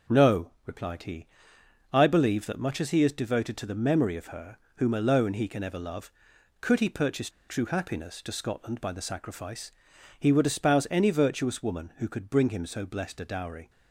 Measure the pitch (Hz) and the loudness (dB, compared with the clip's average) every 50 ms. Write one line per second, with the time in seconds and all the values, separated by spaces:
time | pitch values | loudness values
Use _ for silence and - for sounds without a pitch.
0 | _ _ 117 135 143 127 107 87 85 - _ _ _ - - - - 87 85 85 | _ _ 6 8 8 8 6 4 -2 -8 _ _ _ -16 -12 -8 -8 -8 -8 -8
1 | - - 85 80 82 _ _ _ _ _ _ _ _ _ _ _ _ _ - 135 | -8 -10 -10 -10 -12 _ _ _ _ _ _ _ _ _ _ _ _ _ 4 6
2 | 147 - 170 165 139 113 104 104 - - 104 - 120 135 135 - 160 139 - 160 | 6 6 6 4 4 4 2 0 -2 -6 -8 -4 -4 -4 -4 -4 -4 0 2 4
3 | 147 143 143 - 127 110 127 117 113 - 110 - - 104 101 104 117 135 156 160 | 4 4 2 -2 -2 0 0 0 0 -2 -6 -8 -8 -6 -4 0 2 2 4 4
4 | 135 95 85 82 - - - 82 82 92 110 _ _ _ _ - 131 117 117 107 | 2 2 -2 -6 -8 -10 -14 -14 -14 -14 -18 _ _ _ _ 0 0 0 2 2
5 | 107 123 135 135 117 104 98 113 113 98 - 101 98 95 90 90 87 87 85 98 | 2 4 4 4 2 2 0 -2 -4 -4 -4 -6 -6 -6 -6 -8 -8 -8 -10 -10
6 | - - _ _ _ _ _ _ _ _ _ _ - - 240 240 226 - - - | -12 -14 _ _ _ _ _ _ _ _ _ _ 0 0 2 2 2 -2 0 -2
7 | 151 135 - - 120 - _ _ _ _ - - 120 - 160 185 175 - 113 80 | -2 -2 -2 -4 -10 -10 _ _ _ _ -2 -2 -2 0 -2 -4 -4 -4 -8 -8
8 | 80 90 - - - - 104 - - 113 104 - - - 117 117 - 98 90 92 | -8 -12 -16 -12 -12 -10 -10 -6 -6 -6 -8 -6 -8 -8 -8 -6 -6 -8 -6 -6
9 | - - 95 87 - - - - 95 90 113 - - - _ _ _ _ _ - | -8 -8 -8 -8 -10 -14 -12 -10 -10 -10 -10 -12 -14 -16 _ _ _ _ _ -20
10 | - - - _ - 143 143 147 147 143 - - - 151 143 143 139 - 165 175 | -20 -20 -14 _ 2 4 6 6 4 2 -2 2 2 4 4 4 2 2 0 2
11 | 202 214 170 151 147 131 127 - 139 123 117 - - 110 90 82 82 85 _ - | 2 4 4 4 2 2 2 -2 -4 -4 -4 -2 -4 -4 -4 -4 -8 -12 _ -8
12 | 117 107 - 110 95 98 - 139 135 120 110 92 85 - - 110 98 92 - 98 | -8 -6 -6 -8 -8 0 2 4 4 4 0 -2 -6 -6 -6 -8 -8 -6 -6 -6
13 | 95 - - - 90 - 98 92 90 85 82 82 82 _ _ _ _ _ | -6 -6 -8 -12 -10 -8 -6 -6 -6 -8 -10 -12 -16 _ _ _ _ _